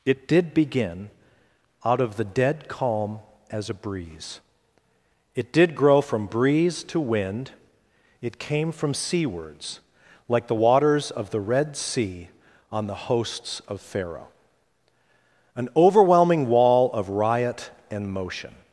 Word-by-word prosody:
It 135 0 -1
did 165 0 +3
begin, 110 - -1 0.8
out 125 +3 +2
of 115 -5 -2
the 115 - -3
dead 130 +9 -1
calm, 110 -4 -4 0.3
as 105 0 -7
a - - -4
breeze; 90 -5 -11 1.0
it 120 -1 -6
did 165 +1 +5
grow 140 +1 +6
from 125 -7 -4
breeze 150 - +1
to 170 - -3
wind; 115 -2 -3 0.7
it 120 - -9
came 150 +2 -3
from 155 -2 -4
seawards, 85 - -5 0.5
like 120 0 0
the 115 - -1
waters 135 +6 +4
of 100 - -8
the 110 - -3
Red 140 +7 -1
Sea 95 -11 -4 0.4
on 110 -1 -4
the 100 - -7
hosts 115 +1 -4
of - - -10
Pharaoh, - - -9 1.3
an 120 0 -5
overwhelming 175 - +6
wall 125 +1 +5
of 105 -4 -4
riot 115 +5 -1 0.2
and 100 -2 -7
motion. 95 -2 -8
120 Hz, 130 wpm, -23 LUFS, 105-145 Hz, 1.3 s, grow